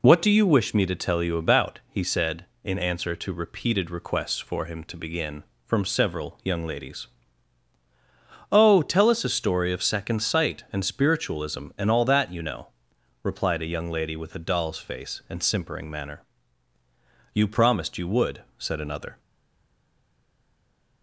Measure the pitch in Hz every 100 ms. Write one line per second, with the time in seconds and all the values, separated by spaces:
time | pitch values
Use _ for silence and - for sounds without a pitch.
0 | 120 170 208 208 202 139 - 107 90 90
1 | - 87 87 82 82 127 92 - _ 101
2 | 87 90 82 80 - _ 92 95 90 87
3 | 87 82 - 85 82 - 120 104 85 85
4 | - 85 82 - - 85 80 82 78 82
5 | 80 82 78 73 - _ _ 110 92 -
6 | 107 85 76 - 95 87 82 71 69 73
7 | - _ _ _ _ _ _ _ _ _
8 | _ _ _ - - 208 220 196 - 180
9 | 214 233 120 - 107 90 90 90 - 104
10 | - 113 - 160 143 76 - 98 92 -
11 | 143 160 - 78 76 - 76 - 101 117
12 | 123 139 113 87 80 57 - _ _ _
13 | _ _ 101 - 95 82 82 82 85 80
14 | 80 80 80 85 82 87 82 - - 65
15 | 67 - _ 90 - 101 80 78 78 76
16 | 71 73 _ _ _ _ _ _ _ _
17 | _ _ _ 104 104 113 120 107 80 -
18 | 87 113 80 71 - _ - 78 73 73
19 | - - _ _ _ _ _ _ _ _
20 | _ _ _ _ _ _ _ _ _ _